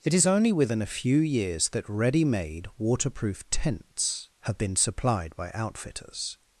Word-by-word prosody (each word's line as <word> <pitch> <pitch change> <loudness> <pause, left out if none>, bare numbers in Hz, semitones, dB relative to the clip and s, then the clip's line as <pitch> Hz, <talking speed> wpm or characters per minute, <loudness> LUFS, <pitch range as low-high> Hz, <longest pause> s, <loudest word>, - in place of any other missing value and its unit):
It 160 +1 +2
is 185 -1 +8
only 205 +5 +5
within 135 - +2
a 105 - -4
few 130 +7 +2
years 110 - +1
that - - -5
ready 120 +10 +2
made 85 - -2
waterproof 115 -3 -2
tents - - -2
have 115 - -4
been 100 -3 -3
supplied 100 -4 +1
by 90 0 -8
outfitters. 110 -1 -7
115 Hz, 155 wpm, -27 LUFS, 100-140 Hz, -, is